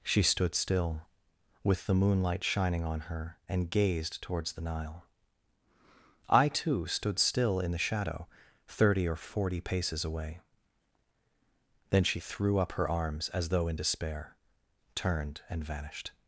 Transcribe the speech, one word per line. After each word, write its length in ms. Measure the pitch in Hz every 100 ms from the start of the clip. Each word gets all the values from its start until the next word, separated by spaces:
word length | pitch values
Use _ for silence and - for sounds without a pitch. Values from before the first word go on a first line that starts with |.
She 180 | - -
stood 340 | 90 - 90
still, 460 | - - 92 85 80 - _ _ _ _ _
with 220 | 98 95
the 80 | -
moonlight 500 | 92 98 98 90 87
shining 400 | - - 92 85
on 180 | 82 80
her, 360 | 78 82 80 - -
and 220 | 90 85
gazed 520 | 104 101 85 78 -
towards 320 | - 87 80
the 80 | -
Nile. 440 | 82 80 78 80 _ _ _ _ _ _ _ _ _ - - _ -
I, 220 | 123 147
too, 380 | - 165 110 87
stood 320 | - 104 92
still 400 | - - 120 92
in 120 | 87
the 60 | 87
shadow, 500 | - 107 92 80 - - - _ -
thirty 400 | - 107 95 85
or 80 |
forty 460 | 80 - 107 95 90
paces 420 | - 92 87 78
away. 360 | 82 80 78 82 _ _ _ _ _ _ _ _ _ _ _ _ _ _ _
Then 140 | 98
she 160 | 90 85
threw 380 | - - 101 98
up 160 | 90
her 160 | - 78
arms 400 | 85 80 76 -
as 200 | 92 82
though 180 | 90 85
in 100 |
despair, 640 | 78 78 - 80 76 - _ _ _ _ _ _
turned 460 | - 92 82 73 71 -
and 160 | 85
vanished." 460 | 76 73 76 - - _